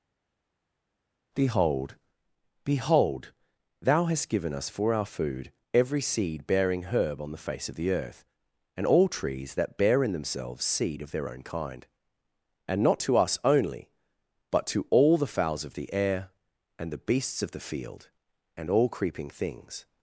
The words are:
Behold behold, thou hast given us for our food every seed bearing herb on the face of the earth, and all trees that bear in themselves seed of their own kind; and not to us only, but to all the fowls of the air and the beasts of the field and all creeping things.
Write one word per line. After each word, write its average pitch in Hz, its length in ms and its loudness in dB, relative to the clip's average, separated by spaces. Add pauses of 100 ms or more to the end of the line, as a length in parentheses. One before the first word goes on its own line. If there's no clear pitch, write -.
(1300)
Behold 87 640 2 (640)
behold, 123 720 2 (480)
thou 156 240 2
hast 165 240 -2
given 82 240 0
us 71 160 -6
for 110 240 0
our 107 140 0
food 67 440 -4 (220)
every 127 280 2
seed 82 460 -4
bearing 92 380 2
herb 82 360 0
on 76 120 -6
the 76 120 -12
face 76 260 -6
of 80 60 -12
the 85 160 -2
earth, 71 340 -4 (500)
and 95 100 -4
all 175 220 6
trees 67 480 -6
that - 220 -2
bear 117 260 4
in 110 80 0
themselves 64 540 -6
seed 76 360 -2
of 71 100 -10
their 71 180 -4
own 62 160 -10
kind; 69 440 -8 (800)
and 98 160 0
not 160 160 4
to 123 180 2
us 92 280 2
only, 117 460 2 (580)
but - 160 0
to - 240 -2
all 151 300 6
the 143 80 0
fowls 80 380 -2
of 71 100 -12
the - 180 -8
air 95 380 -2 (480)
and 82 120 -6
the 73 140 -10
beasts - 380 -2
of 90 80 -4
the 76 100 -10
field 58 480 -8 (480)
and 80 140 -6
all 117 180 4
creeping 80 400 -4
things. - 560 -8 (180)